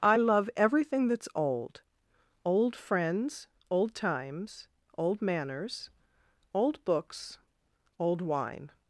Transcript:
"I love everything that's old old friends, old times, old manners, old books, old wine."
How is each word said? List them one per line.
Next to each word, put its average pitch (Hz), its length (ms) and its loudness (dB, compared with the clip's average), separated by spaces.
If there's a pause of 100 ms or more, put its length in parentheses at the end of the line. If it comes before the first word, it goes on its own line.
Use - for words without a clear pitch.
"I 214 140 6
love 220 400 4
everything 262 520 4
that's 233 280 -2
old 131 460 -2 (640)
old 214 300 2
friends, 190 720 -2 (220)
old 190 240 2
times, 156 720 -6 (300)
old 175 240 0
manners, 165 680 -4 (640)
old 262 300 0
books, - 540 -4 (600)
old 170 240 0
wine." 143 500 -4 (180)